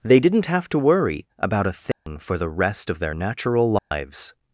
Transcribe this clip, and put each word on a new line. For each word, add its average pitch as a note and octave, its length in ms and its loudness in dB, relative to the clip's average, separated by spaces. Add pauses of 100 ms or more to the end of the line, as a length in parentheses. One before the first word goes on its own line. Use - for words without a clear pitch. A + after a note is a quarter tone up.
They B2 160 8
didn't F3+ 280 2
have F3 220 -4
to D#3 100 0
worry C3+ 480 0 (100)
about G2 300 -2
a F#2 60 -4
thing - 440 -10
for - 180 -6
the E2+ 140 -4
rest F#2 400 -2
of E2+ 80 -4
their D#2 160 -4
natural A#2 580 0
lives... D2+ 640 -4 (200)